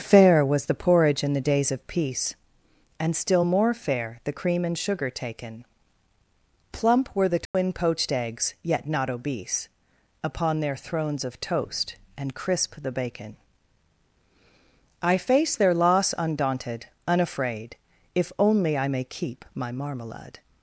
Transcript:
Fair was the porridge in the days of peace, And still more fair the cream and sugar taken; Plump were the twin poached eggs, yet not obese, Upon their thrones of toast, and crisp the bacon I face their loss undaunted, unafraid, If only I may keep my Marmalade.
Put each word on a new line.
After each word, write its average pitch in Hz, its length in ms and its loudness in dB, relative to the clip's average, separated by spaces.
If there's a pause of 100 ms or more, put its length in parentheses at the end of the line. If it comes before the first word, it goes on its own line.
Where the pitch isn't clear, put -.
Fair 185 420 8
was 139 220 0
the 151 100 0
porridge 165 480 4
in 143 100 0
the 139 140 0
days 143 240 2
of 131 160 -6
peace, - 480 -4 (640)
And 160 160 -2
still 175 300 2
more 196 300 2
fair 120 500 -4
the 147 100 -4
cream 175 300 -2
and 170 140 -2
sugar 165 320 -4
taken; 117 560 -10 (1040)
Plump 240 440 0
were 190 140 2
the 170 100 2
twin 185 340 -2
poached 165 380 -2
eggs, 120 520 -4
yet 160 240 -2
not 139 220 -2
obese, 123 580 -6 (560)
Upon 156 380 -2
their 143 160 -2
thrones 151 480 -4
of 123 160 -8
toast, - 560 -4 (200)
and 139 160 -6
crisp - 480 -4
the 139 120 -4
bacon 120 420 -6 (1700)
I 180 140 4
face 269 400 2
their 185 180 4
loss 175 420 2
undaunted, 135 680 -4 (180)
unafraid, 131 680 -2 (400)
If 180 240 0
only 202 380 4
I 135 100 0
may 131 160 -2
keep - 400 -8 (100)
my 123 200 -8
Marmalade. 127 680 -10 (240)